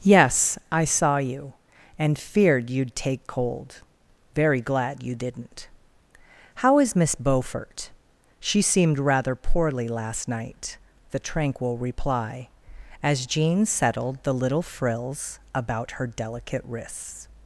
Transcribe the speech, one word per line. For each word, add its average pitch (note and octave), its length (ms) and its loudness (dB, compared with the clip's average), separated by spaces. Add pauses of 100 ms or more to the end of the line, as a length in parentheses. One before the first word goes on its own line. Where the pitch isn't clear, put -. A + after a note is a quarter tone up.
"Yes, F3+ 540 6 (140)
I D#3+ 140 2
saw D3 320 2
you, C#3 360 -6 (460)
and D3+ 180 2
feared C3+ 540 2
you'd B2+ 240 -2
take - 320 -4
cold. C3 540 -6 (520)
Very D3+ 260 2
glad C3 440 -2
you B2 100 -6
didn't. A#2+ 560 -10 (840)
How C4+ 240 4
is C4+ 160 2
Miss E3+ 180 4
Beaufort? - 800 -4 (480)
She - 240 0
seemed E3 340 4
rather C3+ 380 2
poorly C#3 520 2
last A2 400 -6
night" - 520 -8 (280)
the F3+ 120 -4
tranquil C3 580 -2
reply, B2 720 -4 (540)
as C3+ 240 0
Jean E3+ 380 2
settled B2 580 -2
the C3+ 100 0
little C3 300 0
frills B2 760 -6 (160)
about A#2 380 -4
her B2+ 160 -6
delicate A#2 560 -8
wrists. - 640 -12 (180)